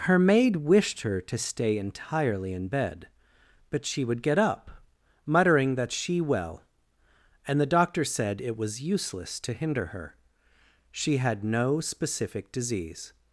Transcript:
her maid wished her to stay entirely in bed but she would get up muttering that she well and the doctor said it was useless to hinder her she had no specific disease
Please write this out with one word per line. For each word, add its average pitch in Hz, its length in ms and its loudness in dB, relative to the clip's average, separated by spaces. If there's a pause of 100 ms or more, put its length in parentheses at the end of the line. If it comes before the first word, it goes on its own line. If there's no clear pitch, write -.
her 185 120 6
maid 208 380 6
wished 165 460 4
her 95 240 -2
to - 140 -6
stay 110 400 0
entirely 101 760 -2
in 92 160 -4
bed 95 400 -4 (600)
but 143 160 -4
she 139 200 -4
would 117 180 -2
get 151 160 2
up 202 320 0 (560)
muttering 147 480 4
that 123 160 -2
she 175 300 -2
well 92 420 -2 (840)
and 143 100 2
the 147 80 4
doctor 170 380 2
said 104 360 -2
it 120 160 -6
was 110 240 -4
useless 143 600 -6
to 123 120 -6
hinder 131 340 -2
her 85 280 -12 (760)
she 147 240 0
had 117 260 -2
no 120 380 0
specific - 720 -6
disease 104 600 -6 (200)